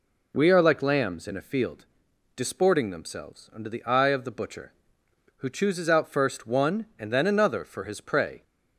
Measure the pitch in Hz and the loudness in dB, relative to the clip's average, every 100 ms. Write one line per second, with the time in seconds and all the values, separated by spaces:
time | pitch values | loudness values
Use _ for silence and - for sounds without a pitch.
0 | _ _ _ 127 160 185 165 139 139 143 | _ _ _ 0 4 6 4 2 0 0
1 | 107 82 - 95 - 135 101 73 _ _ | 0 -4 -10 -10 -6 -2 -2 -6 _ _
2 | _ _ _ - 123 - 185 160 110 85 | _ _ _ -8 -8 2 2 2 0 -8
3 | 76 87 73 - - 107 110 110 - 127 | -12 -14 -14 -20 -20 -14 -10 -8 0 2
4 | 139 139 123 110 98 - - _ _ _ | 2 0 -6 -8 -10 -10 -18 _ _ _
5 | _ _ _ _ 135 - 202 175 165 160 | _ _ _ _ -8 -2 -2 0 2 2
6 | - 143 135 - 113 127 143 208 220 _ | 2 0 0 -2 -2 0 2 0 -6 _
7 | 107 123 180 208 208 107 76 - 101 104 | -2 0 2 2 2 0 -8 -10 -10 -10
8 | - 151 92 65 _ _ _ | -2 0 0 -6 _ _ _